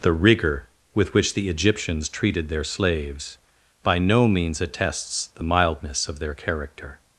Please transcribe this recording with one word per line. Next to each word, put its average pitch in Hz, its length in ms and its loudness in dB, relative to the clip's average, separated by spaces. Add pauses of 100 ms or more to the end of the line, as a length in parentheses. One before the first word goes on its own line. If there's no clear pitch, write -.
The 90 100 4
rigor 82 580 4 (260)
with 98 180 0
which 101 220 2
the 101 120 -2
Egyptians 85 600 0
treated 87 400 -2
their 78 140 -4
slaves 73 760 -4 (460)
by 90 160 2
no 107 280 4
means 85 320 0
attests - 760 -4
the - 80 -8
mildness 82 680 0
of 73 120 -10
their 76 140 -6
character. - 640 -8 (200)